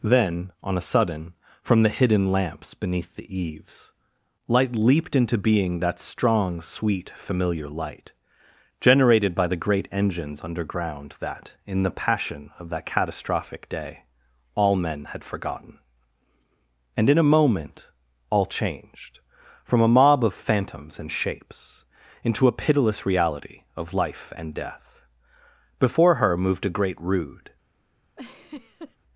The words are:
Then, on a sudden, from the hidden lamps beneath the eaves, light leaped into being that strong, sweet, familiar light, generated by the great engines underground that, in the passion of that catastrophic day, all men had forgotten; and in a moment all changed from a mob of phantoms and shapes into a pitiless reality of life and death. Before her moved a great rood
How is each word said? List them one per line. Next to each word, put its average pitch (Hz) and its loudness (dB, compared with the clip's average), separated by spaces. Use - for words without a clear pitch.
Then, 95 2
on 95 -2
a 87 -4
sudden, 85 -2
from 113 4
the 107 4
hidden 107 2
lamps 95 -4
beneath 90 -6
the - -10
eaves, - -10
light 123 2
leaped 127 2
into 123 2
being 98 2
that 87 -2
strong, 101 0
sweet, 98 -4
familiar 87 -4
light, 76 -10
generated 120 4
by 92 2
the 87 0
great 95 -2
engines 85 -2
underground 82 -8
that, - -10
in 95 -2
the 92 0
passion 80 -6
of 85 -14
that 82 -8
catastrophic - -4
day, 76 -10
all 101 2
men 80 -4
had - -12
forgotten; - -10
and 110 2
in 147 4
a 151 4
moment 123 0
all 104 2
changed - -8
from 120 2
a 113 6
mob 135 6
of 107 2
phantoms 90 -4
and 78 -10
shapes - -10
into 123 2
a 117 2
pitiless 135 0
reality 85 -2
of 85 -8
life 87 -4
and 78 -10
death. - -12
Before 165 4
her 104 2
moved 92 0
a 90 -2
great 95 -2
rood 82 -4